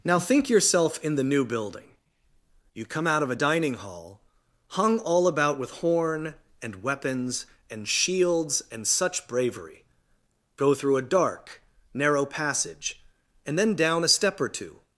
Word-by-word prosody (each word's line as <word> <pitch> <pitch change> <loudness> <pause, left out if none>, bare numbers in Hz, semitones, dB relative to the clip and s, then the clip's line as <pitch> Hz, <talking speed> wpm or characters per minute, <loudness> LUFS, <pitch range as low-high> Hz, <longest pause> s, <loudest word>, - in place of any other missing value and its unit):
Now, 175 +1 +3
think 265 +10 +2
yourself 180 -7 +4
in 155 -1 -2
the 135 - 0
new 140 0 +1
building. 115 -4 -7 0.9
You 115 - -11
come 155 +6 -5
out 155 -2 +2
of 145 - -1
a 125 - -3
dining 145 +3 +1
hall, 95 -2 -15 0.5
hung 220 +4 +1
all 175 -1 +2
about 145 -4 +1
with 125 - -7
horn 160 -2 -2 0.3
and 110 -5 -12
weapons 130 -2 -4 0.2
and 110 -2 -12
shields 170 - +2
and 110 -2 -8
such 180 - +1
bravery, 125 0 -5 0.7
go 140 +1 +3
through 140 0 0
a - - 0
dark, 130 - -1 0.3
narrow 140 +1 +2
passage, 140 -1 -3 0.4
and 150 +5 -3
then 215 +1 +2
down 165 0 +2
a 165 - +1
step 190 +4 +5
or - - -2
two. - - -11
145 Hz, 155 wpm, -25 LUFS, 125-170 Hz, 0.9 s, step